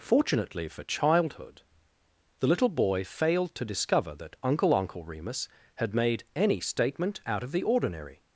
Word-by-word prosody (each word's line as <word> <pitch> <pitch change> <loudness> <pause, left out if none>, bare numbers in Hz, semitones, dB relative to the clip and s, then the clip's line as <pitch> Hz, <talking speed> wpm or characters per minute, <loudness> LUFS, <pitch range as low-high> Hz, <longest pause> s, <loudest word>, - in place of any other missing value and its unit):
Fortunately 275 +6 +1
for - - -12
childhood, 160 +1 +1 0.8
the - - +2
little 245 +9 +4
boy 95 - +1
failed 165 - 0
to - - -5
discover 105 -4 0
that - - -14
Uncle - - +3
Uncle 90 -3 -1
Remus 80 -1 -6 0.3
had 115 -3 -3
made 115 0 +1
any 200 +1 +3
statement 175 - -1
out 110 0 -1
of 125 - -8
the 175 - 0
ordinary. 80 - -1
130 Hz, 150 wpm, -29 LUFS, -, 0.8 s, little